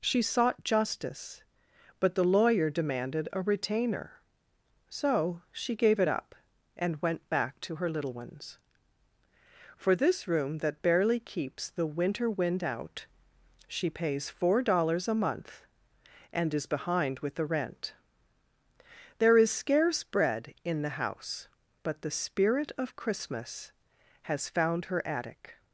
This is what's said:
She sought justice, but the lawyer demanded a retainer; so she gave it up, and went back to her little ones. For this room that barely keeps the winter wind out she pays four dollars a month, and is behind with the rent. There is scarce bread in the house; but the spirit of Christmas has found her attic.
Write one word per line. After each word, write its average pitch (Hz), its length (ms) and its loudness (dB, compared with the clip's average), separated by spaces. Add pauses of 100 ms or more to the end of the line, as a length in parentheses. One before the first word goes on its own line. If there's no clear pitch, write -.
She 247 220 0
sought - 400 0
justice, - 800 -4 (560)
but 185 160 2
the 185 80 2
lawyer 190 480 4
demanded 147 640 -2
a 190 80 -2
retainer; 208 840 -2 (640)
so 180 640 -2
she - 240 -4
gave 214 240 4
it 180 100 4
up, - 260 -4 (440)
and 170 240 -2
went 170 260 -2
back 135 320 -2
to 165 160 -8
her 165 140 -2
little 143 240 -4
ones. 120 440 -12 (1200)
For 190 180 2
this 294 320 2
room 156 340 0
that 151 220 -2
barely 196 380 4
keeps - 500 -8
the 170 160 -2
winter 180 440 -2
wind 180 340 0
out 131 440 -6 (600)
she - 220 -4
pays 143 400 -2
four 190 320 2
dollars 175 440 2
a 226 80 0
month, - 520 -4 (680)
and 160 220 0
is 147 120 -2
behind 147 540 -2
with 143 160 -6
the 160 100 -2
rent. - 480 -4 (1200)
There 226 200 8
is 226 140 8
scarce 311 500 2
bread 127 520 0 (100)
in 160 180 -2
the 147 140 -4
house; - 540 -6 (340)
but 160 160 -2
the 156 100 -6
spirit 226 680 0
of 262 180 -6
Christmas - 800 -6 (480)
has - 260 -4
found 170 380 0
her 180 200 -2
attic. 123 540 -8 (140)